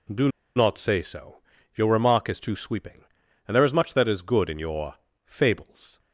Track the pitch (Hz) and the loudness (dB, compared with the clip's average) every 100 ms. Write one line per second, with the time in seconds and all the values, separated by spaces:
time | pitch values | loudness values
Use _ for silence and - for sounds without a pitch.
0 | - 104 139 - _ - 110 - - 98 | -10 -2 -2 -2 _ 2 2 0 -2 -2
1 | - - 82 - _ _ _ - 110 110 | -2 -14 -18 -20 _ _ _ -2 2 4
2 | 120 117 - 113 - 104 - 104 - - | 4 2 0 -8 -6 -8 -6 -8 -8 -20
3 | _ _ _ _ - 113 143 156 - 135 | _ _ _ _ -2 2 4 2 0 0
4 | 110 98 90 120 82 78 80 78 76 - | 0 -2 0 0 0 -4 -6 -6 -8 -12
5 | _ _ _ - 131 95 - _ - - | _ _ _ 0 0 0 -8 _ -20 -20
6 | _ | _